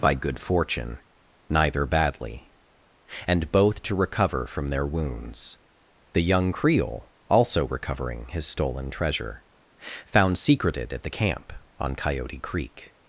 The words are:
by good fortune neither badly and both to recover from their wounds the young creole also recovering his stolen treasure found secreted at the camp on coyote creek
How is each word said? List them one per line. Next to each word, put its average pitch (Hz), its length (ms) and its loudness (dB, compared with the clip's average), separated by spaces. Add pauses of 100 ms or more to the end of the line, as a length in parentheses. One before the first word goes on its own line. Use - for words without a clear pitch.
by 71 140 4
good 67 240 -4
fortune 62 580 0 (500)
neither 73 380 2
badly 65 640 -2 (760)
and 85 240 0
both 101 320 4
to - 100 -2
recover 90 540 0
from 71 220 -4
their 69 160 0
wounds 67 760 -4 (540)
the 87 100 2
young 92 280 4
creole 85 600 0 (180)
also 98 380 4
recovering 64 600 -6
his - 180 -2
stolen 67 420 -2
treasure 65 540 -4 (640)
found 95 320 4
secreted 80 520 2
at - 120 -8
the 80 80 -6
camp - 420 -2 (280)
on 67 160 -2
coyote 67 440 -4
creek - 540 -8 (160)